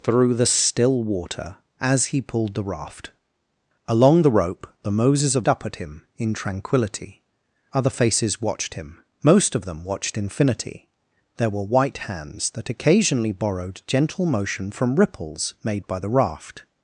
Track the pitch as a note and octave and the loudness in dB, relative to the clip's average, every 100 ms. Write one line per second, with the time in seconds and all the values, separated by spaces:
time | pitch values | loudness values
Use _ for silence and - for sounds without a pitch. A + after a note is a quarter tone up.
0 | - A#2+ B2 A#2+ A#2+ - - - B2 C3 | 2 4 4 4 2 2 0 2 2 2
1 | A2 F#2+ F2 - - - _ _ C3 C3+ | -2 -4 -6 -10 -10 -14 _ _ 0 0
2 | - C#3+ - A#2 A2 G#2 G2 E2 D2 - | 0 -4 -2 -2 -2 -4 -6 -8 -10 -14
3 | - _ _ _ _ _ _ _ - A2+ | -20 _ _ _ _ _ _ _ -2 6
4 | C3 E3+ D3+ G#2+ F2 F#2+ - _ G#2 G2+ | 8 8 6 4 2 -4 -14 _ -2 2
5 | B2+ C#3+ C#3+ B2+ G#2 C3 G#2+ - E2 D#2 | 2 2 2 0 0 0 -4 -10 -12 -14
6 | _ - A2+ G#2+ G#2+ F#2+ - C3+ G#2+ - | _ -4 -4 -2 -6 -8 -2 0 0 -6
7 | G2 - _ _ _ _ _ C#3 B2 - | -14 -18 _ _ _ _ _ -2 -2 2
8 | A#2 - A2 - G#2+ - - - D#2 F2 | 0 2 -2 -2 -4 -4 -8 -10 -14 -18
9 | _ _ C#3+ G3 - A#2+ F#2 D#2 F2 G2 | _ _ 4 4 4 -4 -6 -10 -6 -6
10 | - A2+ G2+ - C#3 - - - _ _ | -4 -6 -6 0 0 0 -6 -12 _ _
11 | _ _ _ - A#2 G2+ G2 B2+ C3+ - | _ _ _ -4 -2 -2 0 2 2 -4
12 | - F2 D2+ G#2+ - - - A#2+ D3 G#3 | -10 -10 -10 -8 -8 -8 -8 0 4 4
13 | G3+ C3 A2 F#2+ G#2+ F#2 F2+ G2 - C3 | 4 0 0 -2 -2 -2 -8 -12 -2 0
14 | D#3 - F3 A2+ G2 - G2 - B2 C#3+ | 0 0 -2 0 -2 -6 -8 -2 0 2
15 | G#3 - D#2 D2+ - - A2+ G#2 - F#2 | 2 0 -12 -8 -10 -6 -6 -6 -6 -6
16 | G2+ C3 G#2 D2+ - - _ _ | 0 0 0 -4 -16 -20 _ _